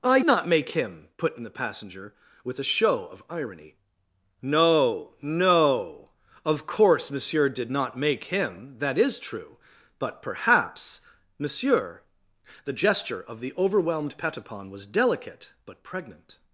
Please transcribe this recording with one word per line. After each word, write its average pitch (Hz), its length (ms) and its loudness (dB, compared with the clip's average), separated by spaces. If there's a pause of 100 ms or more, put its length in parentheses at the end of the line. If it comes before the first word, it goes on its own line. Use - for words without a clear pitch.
"I 262 220 4
not 208 220 4
make 165 220 2
him," 95 480 -6
put - 200 -4
in 120 60 -12
the 110 80 -12
passenger, 101 640 -10 (300)
with 123 120 -6
a 139 60 -6
show 131 440 2
of 90 220 -18
irony. 101 460 -10 (680)
"No, 143 800 2
no! 151 920 2 (340)
Of 156 220 0
course 190 440 4
monsieur 143 380 0
did 120 240 -4
not 131 280 -2
make 143 260 -2
him. 135 540 -6
That 139 200 -2
is 196 200 2
true. 85 380 -10 (420)
But - 240 -6
perhaps - 760 0 (380)
monsieur" 143 640 -2 (600)
The 139 100 -6
gesture 180 480 0
of 113 180 -14
the 131 160 -8
overwhelmed 170 640 0
Pettipon 104 520 -8
was 101 160 -12
delicate 196 680 -2 (100)
but - 180 -18
pregnant. 123 580 -14 (140)